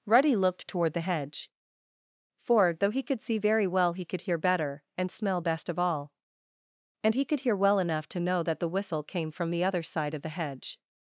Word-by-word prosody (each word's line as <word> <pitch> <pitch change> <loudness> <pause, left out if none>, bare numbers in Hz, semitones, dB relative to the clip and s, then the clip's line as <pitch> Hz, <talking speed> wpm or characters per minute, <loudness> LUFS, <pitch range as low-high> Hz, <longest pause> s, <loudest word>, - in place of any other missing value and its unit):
Ruddy 250 +6 +6
looked 185 -3 +1
toward 170 -4 0
the 170 - -1
hedge, 160 -5 -3 0.9
for 205 -8 +4
though 200 +5 +1
he 270 +4 -1
could 265 -6 -2
see 225 - -1
very 215 -1 +3
well 180 -1 +3
he 180 0 -6
could 180 +1 -5
hear 175 -2 0
better, 155 -5 0
and 185 0 -1
smell 195 -4 -1
best 165 -1 -2
of 175 0 -3
all. 150 -5 0 0.9
And 220 +1 +4
he 275 +2 +2
could 290 0 -1
hear 245 -6 +2
well 200 +1 +4
enough 160 -4 -1
to 180 - -3
know 180 0 +1
that 165 -1 -1
the 170 - -1
whistle 180 -4 -2
came 160 -1 -4
from 170 +1 -3
the 170 +1 0
other 185 -2 +1
side 155 -2 -2
of 150 - -6
the 160 - -6
hedge. 150 -5 -5
180 Hz, 220 wpm, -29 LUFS, 160-200 Hz, 0.9 s, Ruddy